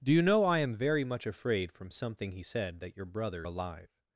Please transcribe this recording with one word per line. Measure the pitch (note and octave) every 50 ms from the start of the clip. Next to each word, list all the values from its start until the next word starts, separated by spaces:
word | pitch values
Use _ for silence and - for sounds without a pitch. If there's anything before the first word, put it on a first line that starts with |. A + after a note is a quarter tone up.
| B2+
'Do | B2+
you | D3+ E3
know | E3+ F#3 G#3 A3 G3+
I | F3+ E3+
am | D#3+ D3 B2+ A2+
very | G#2 B2+ D3 D#3 D3+ C3+
much | B2+ B2 A#2+ -
afraid | A2+ G2+ - - B2 A2+ G2 F#2 E2
from | _ - F#2+ F#2
something | - - B2+ A#2 A2 _ G#2 G2
he | F#2 F#2+
said | F2+ - - A#2 G2+ F2+ E2+ E2+
that | F2+ F2+ -
your | G2 G2
brother | F2+ F2+ G#2+ A2+ G#2+ F2+ E2+ E2
alive | F2 F2 F2 F2+ F2+ D#2+ E2 - _ _ _ _ _ _